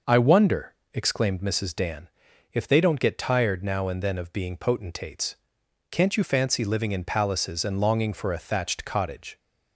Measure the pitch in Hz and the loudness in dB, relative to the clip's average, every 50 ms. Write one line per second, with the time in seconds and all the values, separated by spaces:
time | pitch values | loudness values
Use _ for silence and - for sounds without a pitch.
0 | _ - 120 123 120 131 170 208 214 175 107 78 - - _ _ _ _ - 117 | _ 4 4 6 8 8 8 8 8 6 2 0 -4 -10 _ _ _ _ -8 -4
1 | - - - - 117 101 95 87 98 101 92 - 101 90 - - 95 85 78 76 | -4 -4 0 0 0 0 0 0 -2 -2 -2 -2 -4 -6 -4 -2 -2 -2 -4 -8
2 | 82 _ _ _ _ _ _ _ _ _ _ 120 - - 139 160 170 180 156 131 | -14 _ _ _ _ _ _ _ _ _ _ -6 0 4 4 4 6 4 2 2
3 | - 113 - - - - 127 127 120 107 95 90 95 101 95 95 95 92 92 92 | 0 0 0 -2 -2 0 2 2 2 2 0 -2 -2 -4 -2 -2 -2 -2 -2 -2
4 | 92 98 92 90 87 85 - 101 92 90 87 - - 123 123 - 107 87 - - | -2 -2 -2 -2 -6 -6 -4 -4 -4 -4 -6 -4 -2 -2 -2 -2 -4 -10 -10 -10
5 | - 78 - - - - - _ _ _ _ _ _ _ _ _ _ _ - - | -10 -10 -8 -8 -8 -8 -8 _ _ _ _ _ _ _ _ _ _ _ 0 0
6 | 180 196 - 226 185 - - 131 131 127 - - 113 101 107 107 113 107 101 92 | 0 2 2 -2 0 0 0 0 2 0 0 -2 0 -2 0 -2 0 -2 -2 -4
7 | 87 - - 110 104 101 95 92 - - 85 85 - 104 98 98 101 107 113 113 | -4 -2 0 0 0 0 0 -2 -4 -4 -6 -6 -4 -4 -2 0 2 2 2 2
8 | 110 107 104 - - 98 87 82 - - - 95 90 - - - - - - 104 | 0 -2 -4 -4 -4 -4 -4 -4 -4 -4 -4 -2 -2 -4 -6 -8 -8 -4 -2 -2
9 | 95 80 69 - - - - _ _ _ _ _ _ _ _ | -2 -2 -6 -12 -14 -18 -18 _ _ _ _ _ _ _ _